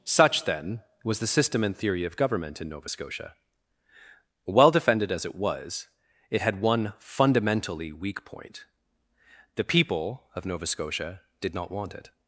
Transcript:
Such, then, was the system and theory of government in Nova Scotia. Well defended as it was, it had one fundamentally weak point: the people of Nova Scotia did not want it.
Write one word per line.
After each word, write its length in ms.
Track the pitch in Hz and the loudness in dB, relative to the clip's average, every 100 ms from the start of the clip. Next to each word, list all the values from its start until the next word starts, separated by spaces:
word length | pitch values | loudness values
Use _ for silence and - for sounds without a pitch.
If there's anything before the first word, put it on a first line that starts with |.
Such, 420 | - - 151 - | 0 4 4 4
then, 360 | - 78 80 113 _ _ | -2 -4 -4 -8 _ _
was 160 | 113 110 | -4 -2
the 80 | 113 | 0
system 360 | - 143 120 | 2 2 0
and 120 | 104 | 0
theory 280 | 98 107 90 | 0 -2 0
of 120 | 87 - | -4 -2
government 440 | 135 101 78 73 | 0 0 -4 -8
in 80 | 78 | -10
Nova 200 | 76 - | -10 -12
Scotia. 480 | - 71 - - _ _ _ _ _ _ - - - _ _ | -10 -10 -10 -12 _ _ _ _ _ _ -20 -20 -20 _ _
Well 260 | - 104 151 | 2 8 8
defended 400 | 160 135 110 101 | 8 2 2 0
as 140 | 90 | -2
it 100 | 95 | -4
was, 540 | 90 101 69 73 - - _ _ _ _ | -4 -2 -2 -8 -12 -14 _ _ _ _
it 100 | 107 | -2
had 200 | 110 95 | -2 0
one 320 | 110 117 107 - | 0 2 0 -8
fundamentally 960 | - - 135 123 107 107 104 80 80 | -14 2 4 6 4 0 -2 -8 -8
weak 320 | 78 98 - | -6 -6 -8
point: 400 | - - - - - _ _ _ _ _ _ - _ | -14 -18 -16 -20 -20 _ _ _ _ _ _ -20 _
the 100 | - | -6
people 600 | - 170 165 85 85 123 _ | 2 2 4 0 -2 -8 _
of 100 | - | -8
Nova 220 | 95 87 82 | -6 -4 -6
Scotia 540 | - 78 - 80 92 _ _ | -6 -6 -6 -8 -10 _ _
did 120 | 92 | -6
not 180 | 87 87 | -6 -8
want 240 | 98 101 | -8 -8
it. 160 | - - _ | -12 -18 _